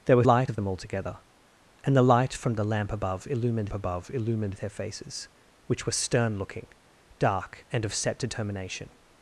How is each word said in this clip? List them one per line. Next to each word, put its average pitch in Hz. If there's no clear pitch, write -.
There 131
were 120
light 123
of 113
them 104
altogether, 95
and 139
the 127
light 127
from 120
the 104
lamp 107
above 95
illumined 113
above 92
illumined 110
their 101
faces, -
which -
were 117
stern 117
looking, -
dark 101
and 113
of 101
set -
determination. 101